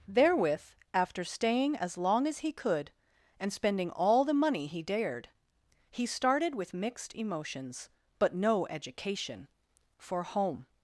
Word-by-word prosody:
Therewith, 220 - +4 0.2
after 180 0 +1
staying 240 - +1
as 180 -8 -5
long 200 +9 +3
as 310 -1 -2
he 315 0 -2
could 150 - -2 0.5
and 195 +1 -3
spending 195 -5 0
all 220 +12 +5
the 305 - +1
money 285 - +3
he 165 +3 -7
dared, 205 +7 -3 0.6
he 245 - -3
started 275 +8 +2
with 180 -3 -6
mixed 220 +7 -5
emotions 150 - -6 0.3
but - - +3
no 200 -1 +3
education, 155 +8 -6 0.5
for 180 -2 -4
home. 175 -9 -2
195 Hz, 140 wpm, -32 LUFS, 175-245 Hz, 0.6 s, all